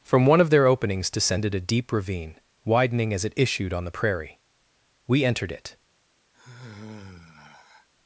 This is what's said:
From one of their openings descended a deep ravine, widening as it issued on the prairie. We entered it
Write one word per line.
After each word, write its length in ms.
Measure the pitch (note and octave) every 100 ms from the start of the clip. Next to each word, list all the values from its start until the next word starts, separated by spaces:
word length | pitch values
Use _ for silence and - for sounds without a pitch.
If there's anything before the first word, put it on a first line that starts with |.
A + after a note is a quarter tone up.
From 240 | - C3
one 160 | C3 E3
of 80 | E3
their 180 | D3 C3
openings 420 | C3 G#2+ F#2+ F2+
descended 460 | A2 - F#2 G#2
a 60 | G2
deep 320 | F2 A#2 A#2+
ravine, 440 | A2 F#2+ F#2 D#2+ - _ _
widening 500 | G#2+ A2+ B2+ A#2+ A2
as 100 | G2
it 100 | G#2+ -
issued 380 | C3 - F#2+
on 100 | F2+
the 80 | F2
prairie. 500 | - A2 F2+ D#2 - _ _ _ _ _ _ -
We 180 | C3+
entered 260 | B2+ A#2 F2+
it 260 | D2+ - - _ _ _ _ _ _ - A#2+ B2 G2+ G#2+ G#2+ G2 F2+ E2 D#2 D2 D2+ _ - _ _